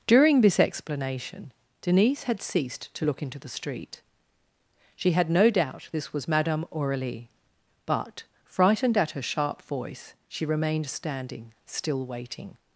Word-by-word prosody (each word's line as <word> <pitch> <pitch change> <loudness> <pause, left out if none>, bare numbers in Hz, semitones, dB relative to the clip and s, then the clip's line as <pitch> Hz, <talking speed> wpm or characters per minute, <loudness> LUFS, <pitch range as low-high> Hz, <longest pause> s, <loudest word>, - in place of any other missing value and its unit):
During 275 +3 +8
this 205 -5 +6
explanation, 140 +3 -2 0.3
Denise 200 +10 +3
had 235 -6 -2
ceased 135 -9 -3
to - - -3
look 150 -1 -1
into 140 0 -7
the - - -14
street. - - -8 0.9
She 180 - +2
had 175 -1 +2
no 195 +7 +7
doubt 175 - -1
this 155 -2 -5
was 145 -2 -4
Madame 155 0 +1
Aurélie; 130 -6 -3 0.6
but, - - -3 0.2
frightened 215 +5 +3
at 165 -7 +3
her 140 - -7
sharp 145 +3 -2
voice, - - -8
she 160 - -5
remained 155 -1 -1
standing, 130 -7 -7
still 135 -4 -3
waiting. 120 -1 -10
155 Hz, 140 wpm, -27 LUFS, 135-185 Hz, 0.9 s, During